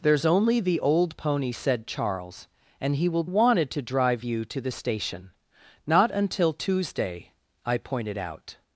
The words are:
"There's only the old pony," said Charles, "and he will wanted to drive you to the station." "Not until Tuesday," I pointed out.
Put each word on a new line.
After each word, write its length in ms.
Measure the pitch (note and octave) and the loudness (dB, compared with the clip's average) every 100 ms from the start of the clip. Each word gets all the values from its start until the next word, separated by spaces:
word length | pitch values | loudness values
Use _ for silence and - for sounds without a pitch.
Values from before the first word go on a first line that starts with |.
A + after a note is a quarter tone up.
"There's 240 | D#3 D3+ | 4 4
only 340 | D#3+ F3+ A3+ A#3+ | 4 4 4 2
the 200 | F3+ F3 | 2 2
old 360 | C#3 D#3+ F3 | 2 2 2
pony," 360 | - D#3 C#3+ C3 | -2 -2 0 -2
said 340 | A#2+ C#3+ A#2+ | -2 -2 -2
Charles, 640 | A2+ - A2+ F#2+ F2+ - - _ _ _ | -4 -2 -2 -2 -6 -14 -20 _ _ _
"and 160 | C#3 | -2
he 140 | C#3+ F3 | 0 0
will 160 | E3 | 0
wanted 460 | E3 F#3+ A#3+ G#3+ C#3+ | 0 2 4 4 0
to 100 | D3+ | -4
drive 400 | A#2+ C3 B2+ A#2+ | -2 0 2 0
you 220 | A#2+ A2+ | -2 -4
to 160 | A2+ C#3 | -4 -4
the 100 | B2+ | -6
station." 600 | - - G#2+ - F#2 F#2 _ _ _ - _ - | -4 -4 -4 -4 -8 -14 _ _ _ -20 _ 2
"Not 260 | D#3+ A3 | 4 4
until 400 | G3+ G3+ - E3 | 0 -2 0 0
Tuesday," 800 | D3+ - F#3 F3 - G2+ F2 - _ _ _ - | 0 -2 -2 -2 -4 -4 -6 -14 _ _ _ -2
I 120 | A#2+ | -2
pointed 380 | - B2+ G#2+ G2+ | -2 -4 -4 -4
out. 420 | F2+ D#2 - - _ | -6 -10 -16 -20 _